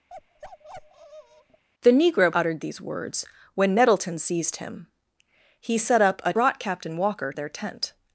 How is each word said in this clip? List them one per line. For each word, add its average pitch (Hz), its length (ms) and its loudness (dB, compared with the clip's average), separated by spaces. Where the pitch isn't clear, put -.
The 240 80 10
negro 247 440 4
uttered 165 300 -2
these 151 200 -10
words - 440 -8
when 190 200 2
Nettleton 196 440 2
seized 170 380 -4
him. - 300 -14
He 233 180 -2
set 226 240 4
up 190 220 4
a 175 100 0
brought 240 280 0
Captain 175 360 -8
Walker 175 360 -2
their 147 180 -8
tent. - 440 -10